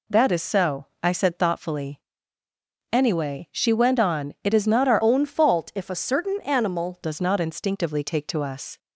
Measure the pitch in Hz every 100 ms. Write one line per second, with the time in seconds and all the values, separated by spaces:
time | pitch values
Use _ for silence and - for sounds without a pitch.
0 | _ 202 254 170 - 202 170 143 - _
1 | 175 180 180 - 170 170 - 147 139 143
2 | _ _ _ _ _ _ _ _ _ 240
3 | 262 170 147 139 175 - - 220 247 247
4 | 190 156 143 - 202 214 208 226 269 220
5 | 220 262 285 - 302 175 - 202 - 185
6 | - 277 392 403 - 269 226 175 175 180
7 | 160 156 180 196 165 - 202 196 160 147
8 | 143 156 - 156 143 135 - - _